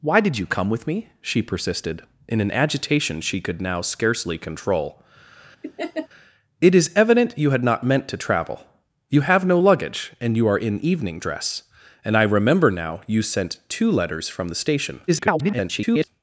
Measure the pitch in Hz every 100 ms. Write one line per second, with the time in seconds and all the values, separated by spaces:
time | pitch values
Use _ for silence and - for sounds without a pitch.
0 | 147 196 202 117 87 - 98 117 - 190
1 | - _ - 120 110 92 - 87 85 82
2 | - _ - 113 101 120 151 - - 147
3 | - 80 - 98 92 85 92 87 87 -
4 | 113 117 85 82 - 80 - 87 73 -
5 | _ - - - - - - - 320 320
6 | 311 - _ _ _ _ 175 180 160 208
7 | 220 240 240 190 147 135 123 113 123 135
8 | - - - 92 73 57 - _ _ _
9 | _ 143 139 185 185 175 190 165 73 -
10 | - - 117 113 110 101 110 104 165 180
11 | 101 82 85 71 - - _ _ - _
12 | 110 110 107 104 107 185 147 90 82 85
13 | - 110 - - 87 - _ - 226 139
14 | 85 82 - - 87 82 - 147 - -
15 | - 160 - 160 160 196 92 - 107 233
16 | - _